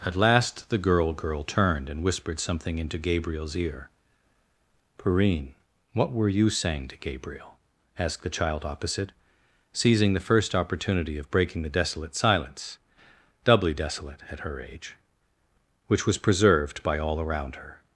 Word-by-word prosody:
At 90 Hz, 0 st, -3 dB
last 115 Hz, +5 st, +4 dB
the 115 Hz, -, +1 dB
girl 90 Hz, -3 st, +3 dB
girl 75 Hz, -1 st, -5 dB
turned 80 Hz, -6 st, +1 dB
and 75 Hz, +3 st, -7 dB
whispered 90 Hz, -3 st, -2 dB
something 85 Hz, -2 st, -3 dB
into 80 Hz, +2 st, -5 dB
Gabriel's 80 Hz, -2 st, -3 dB
ear: 85 Hz, -4 st, -5 dB, 1.1 s
"Perrine, 90 Hz, -8 st, +1 dB, 0.4 s
what -, -, +1 dB
were 110 Hz, -3 st, +1 dB
you 105 Hz, +2 st, +4 dB
saying 80 Hz, -10 st, -2 dB
to 65 Hz, -, -15 dB
Gabriel?" 65 Hz, -2 st, -11 dB, 0.4 s
asked -, -, -3 dB
the -, -, -5 dB
child 75 Hz, -2 st, -2 dB
opposite, 75 Hz, -1 st, -4 dB, 0.6 s
seizing 105 Hz, -4 st, +4 dB
the 95 Hz, 0 st, -3 dB
first 110 Hz, -1 st, +3 dB
opportunity 85 Hz, -3 st, -1 dB
of 75 Hz, +1 st, -12 dB
breaking 90 Hz, -2 st, +1 dB
the 80 Hz, -2 st, -5 dB
desolate -, -, -2 dB
silence -, -, +1 dB, 0.6 s
doubly 95 Hz, -10 st, +5 dB
desolate 70 Hz, +1 st, -7 dB
at -, -, -11 dB
her -, -, -8 dB
age -, -, -14 dB, 0.9 s
which -, -, +1 dB
was -, -, +3 dB
preserved 75 Hz, -1 st, +4 dB
by 75 Hz, -, 0 dB
all 80 Hz, +1 st, -2 dB
around 75 Hz, -4 st, -4 dB
her. -, -, -17 dB
85 Hz, 145 wpm, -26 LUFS, 75-95 Hz, 1.1 s, doubly